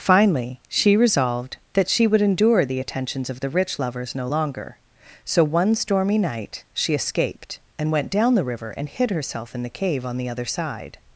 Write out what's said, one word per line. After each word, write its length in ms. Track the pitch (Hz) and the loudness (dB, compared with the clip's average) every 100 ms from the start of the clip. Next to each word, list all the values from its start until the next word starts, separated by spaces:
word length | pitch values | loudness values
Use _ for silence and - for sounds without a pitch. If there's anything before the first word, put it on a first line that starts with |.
Finally, 580 | - 185 214 147 120 127 _ | 6 6 6 2 -2 -10 _
she 260 | - 208 | 2 4
resolved 640 | 208 233 - 127 120 123 - _ | 6 4 4 0 -2 -6 -14 _
that 160 | - 180 | 0 0
she 180 | - 226 | 2 4
would 140 | 208 | 4
endure 440 | 202 185 220 220 | 4 4 4 4
the 140 | 131 131 | 2 -2
attentions 500 | 135 135 131 135 127 | -4 -4 -4 -4 -6
of 120 | 127 | -4
the 80 | 139 | -2
rich 320 | 160 185 - | -2 -2 -2
lovers 340 | 127 127 123 | -4 -4 -8
no 140 | 139 123 | -6 -2
longer; 500 | 151 151 123 95 - _ _ - - | -2 -2 -4 -12 -14 _ _ -20 -18
so 180 | - - | -2 2
one 320 | 151 165 196 | 2 2 2
stormy 440 | 220 - 196 190 214 | 0 0 0 2 0
night 460 | 180 117 104 - _ | 0 -4 -8 -14 _
she 180 | - - | -6 -2
escaped 680 | 143 - - 143 - - - _ - | -2 -2 0 -2 -4 -16 -16 _ -4
and 120 | 156 | 0
went 200 | 156 - | 0 0
down 240 | 202 240 | 0 4
the 80 | 233 | 2
river 320 | 127 117 113 - | 2 -4 -6 -6
and 140 | 147 | -8
hid 180 | - 247 | -2 0
herself 460 | 175 139 120 117 | 0 -4 -8 -6
in 80 | 120 | -6
the 80 | 123 | -8
cave 340 | - 196 139 | -4 -2 -2
on 140 | 123 123 | -2 -4
the 100 | 123 | -4
other 160 | 120 | -4
side. 540 | 120 - 156 113 73 - _ | -6 -6 -6 -8 -12 -16 _